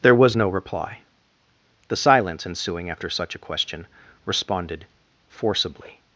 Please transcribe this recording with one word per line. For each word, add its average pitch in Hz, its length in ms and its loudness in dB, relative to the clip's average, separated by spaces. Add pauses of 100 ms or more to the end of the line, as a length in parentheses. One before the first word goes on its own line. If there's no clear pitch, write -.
There 123 140 8
was 120 200 6
no 110 140 2
reply. 92 520 -6 (880)
The 107 80 -2
silence 107 480 4
ensuing 87 460 -6
after 82 180 -8
such - 260 -6
a - 40 -14
question - 480 -8 (400)
responded 87 580 -4 (420)
forcibly. - 760 -4 (140)